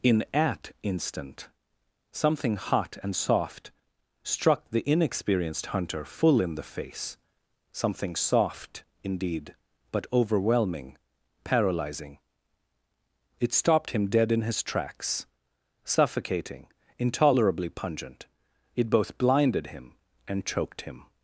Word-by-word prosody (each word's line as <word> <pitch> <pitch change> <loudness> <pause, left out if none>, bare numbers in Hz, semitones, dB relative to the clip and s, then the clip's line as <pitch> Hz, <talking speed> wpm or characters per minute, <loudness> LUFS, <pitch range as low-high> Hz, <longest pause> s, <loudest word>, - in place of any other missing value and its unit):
In 115 -3 +5
at 155 +3 0
instant 90 -8 -5 0.6
something 150 -7 +1
hot 100 - -1
and 100 -1 -4
soft - - 0 0.5
struck - - +2
the 115 0 +1
inexperienced 100 - +1
hunter 85 -6 -3
full 155 -7 +4
in 85 -4 -1
the - - -6
face, - - -8 0.5
something 85 -4 -3
soft, - - +1 0.2
indeed, 90 -5 -4 0.4
but - - -2
overwhelming, 105 - +1 0.5
paralyzing. 85 - -1 1.2
It 120 0 0
stopped 155 +1 +4
him 105 -4 0
dead 115 +2 +4
in 115 0 +3
his 115 0 -1
tracks. - - -3 0.6
Suffocating, - - 0 0.3
intolerably 120 - +4
pungent, 85 -1 -8 0.5
it 120 -2 +1
both 110 -2 +2
blinded 130 +1 +3
him 60 0 -15 0.3
and 100 -1 -4
choked - - -3
him. 60 - -13
105 Hz, 105 wpm, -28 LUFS, 85-120 Hz, 1.2 s, In